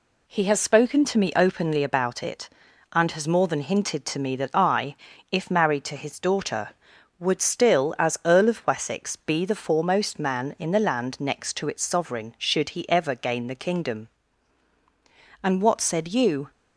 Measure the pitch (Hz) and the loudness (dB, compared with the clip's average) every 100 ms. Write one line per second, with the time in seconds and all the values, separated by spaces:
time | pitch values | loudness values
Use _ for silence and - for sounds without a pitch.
0 | _ _ _ - 190 208 - 220 240 285 | _ _ _ -2 0 2 4 4 6 2
1 | 294 226 185 - 185 - 165 151 143 135 | 2 2 2 4 2 2 -2 0 0 0
2 | 123 - - - - _ _ _ _ 170 | -2 -4 -10 -10 -16 _ _ _ _ 0
3 | 170 160 147 175 185 151 139 196 196 147 | 0 -2 0 2 2 -2 0 0 0 -6
4 | - 139 135 131 135 - 175 120 131 - | -6 -4 -4 -2 0 2 2 2 -2 -12
5 | - - _ 185 - 180 156 147 - 143 | -20 -20 _ -6 0 2 4 2 -4 -10
6 | 147 - 180 196 - 110 104 _ _ - | -12 -4 -2 -2 -2 -6 -6 _ _ -20
7 | _ _ 175 175 - - 240 156 143 - | _ _ -2 0 -2 4 4 4 2 0
8 | 160 - 170 175 220 220 - 135 - - | -2 0 6 6 6 2 -2 -2 -4 -8
9 | - - - 156 185 208 - 156 170 196 | -8 -8 -2 -2 -2 -4 0 0 2 0
10 | 208 - 147 123 135 - 160 202 202 123 | 0 -4 -4 -4 -6 -6 -2 0 0 -2
11 | 123 - 139 - - - 151 - - 175 | -4 -4 -6 -4 -8 -6 -8 -6 -2 -2
12 | 165 120 110 _ - 170 147 175 165 175 | -2 -8 -10 _ -2 -2 -2 -6 -2 0
13 | 156 127 127 120 120 131 - 180 147 107 | 0 -4 -4 -4 -6 -6 -4 -4 -4 -6
14 | 113 _ _ _ _ _ _ _ _ _ | -12 _ _ _ _ _ _ _ _ _
15 | _ _ - - 196 185 214 - - 165 | _ _ -20 -6 -2 2 2 2 -2 -2
16 | 165 226 233 143 143 _ _ | -2 2 2 2 -6 _ _